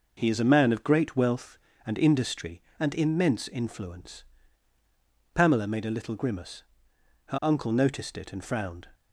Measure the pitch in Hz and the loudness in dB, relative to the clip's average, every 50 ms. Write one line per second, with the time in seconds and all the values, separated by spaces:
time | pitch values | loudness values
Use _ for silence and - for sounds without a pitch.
0 | _ _ _ - 117 113 110 110 117 123 143 147 139 120 113 110 _ - 151 156 | _ _ _ -2 0 0 0 2 4 6 6 6 6 4 2 0 _ 2 2 2
1 | 165 - - 127 123 123 120 123 - - - _ _ _ _ _ _ 113 110 - | 2 0 0 0 2 2 0 -2 -6 -18 -20 _ _ _ _ _ _ -6 -2 2
2 | 156 151 151 131 120 - - - - 82 85 - _ _ _ _ 160 143 143 160 | 4 4 4 4 2 -4 -6 -8 -10 -12 -12 -14 _ _ _ _ -4 -4 0 0
3 | 156 156 160 170 185 165 117 - - - - 123 120 110 - - 101 90 85 90 | 0 0 2 2 2 2 2 0 -4 -8 -6 -4 -4 -4 -6 -8 -10 -10 -10 -14
4 | - - - - - - _ _ _ _ _ _ _ _ _ _ _ _ _ _ | -16 -18 -20 -20 -20 -20 _ _ _ _ _ _ _ _ _ _ _ _ _ _
5 | _ _ _ _ _ _ _ 170 175 165 143 113 104 101 110 110 104 113 113 113 | _ _ _ _ _ _ _ 4 4 4 4 2 0 -2 -4 -4 -4 -4 -4 -6
6 | - - 113 - - 127 104 90 87 - - - _ _ _ _ _ _ _ _ | -6 -8 -6 -4 -4 -4 -4 -4 -8 -12 -16 -20 _ _ _ _ _ _ _ _
7 | _ _ _ _ _ - - 139 - 156 156 139 - 117 110 123 135 135 139 - | _ _ _ _ _ -8 -8 -4 0 0 0 0 0 0 2 2 2 2 0 -2
8 | - - - - 87 - - 95 - - 131 110 101 92 87 87 - - _ _ | -12 -12 -12 -12 -12 -10 -12 -12 -8 -6 -6 -4 -4 -6 -10 -12 -18 -20 _ _
9 | _ _ | _ _